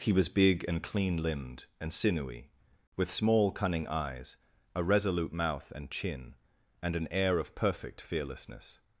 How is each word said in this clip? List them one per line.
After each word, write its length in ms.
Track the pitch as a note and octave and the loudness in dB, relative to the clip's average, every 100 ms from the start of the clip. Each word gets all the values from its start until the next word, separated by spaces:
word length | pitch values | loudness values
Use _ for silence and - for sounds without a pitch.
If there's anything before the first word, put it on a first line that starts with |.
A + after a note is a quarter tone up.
He 120 | - | 4
was 160 | F#2 E2+ | 4 4
big 360 | - F#2+ F2 - | 6 6 4 0
and 140 | E2 | -2
clean 360 | - G#2 F#2+ E2+ | -2 -2 0 2
limbed 480 | D#2+ D2 B1+ B1+ - _ | 0 -2 -6 -12 -16 _
and 140 | D#2+ | -2
sinewy, 560 | - G#2+ E2 C2 A#1+ C2 _ _ _ _ | 2 2 0 -4 -8 -14 _ _ _ _
with 220 | - F2+ - | -4 -2 2
small 340 | G#2+ A2+ G2+ | 4 4 4
cunning 360 | - F#2+ E2 D#2+ | 2 -2 0 -2
eyes, 480 | D#2+ C#2+ B1+ - - _ _ _ | -4 -4 -6 -10 -14 _ _ _
a 80 | F2+ | -2
resolute 480 | F2 G2+ G2 F2 E2 | 2 4 4 0 -2
mouth 400 | E2+ E2 C#2+ - | -2 -2 -2 -8
and 160 | C#2+ C#2+ | -12 -8
chin, 420 | - F#2+ C#2 A#1+ - _ _ _ _ | -6 -6 -6 -10 -18 _ _ _ _
and 140 | F2 | -4
an 120 | E2 D#2+ | -2 -2
air 260 | F#2 F#2+ F2 | 0 2 2
of 160 | D2+ | 0
perfect 480 | - G#2+ F2 B1 - | 0 0 0 -10 -12
fearlessness. 800 | - D#2+ C#2+ C2 - A1 - - _ _ | -6 -4 -4 -8 -12 -14 -16 -18 _ _